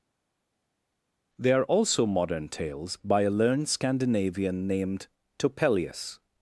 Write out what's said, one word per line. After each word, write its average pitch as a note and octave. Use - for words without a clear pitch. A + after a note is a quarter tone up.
They B2+
are C3
also F#3
modern F2
tales D#2
by G2+
a G2+
learned B2
Scandinavian G2
named F#2+
Topelius. A2+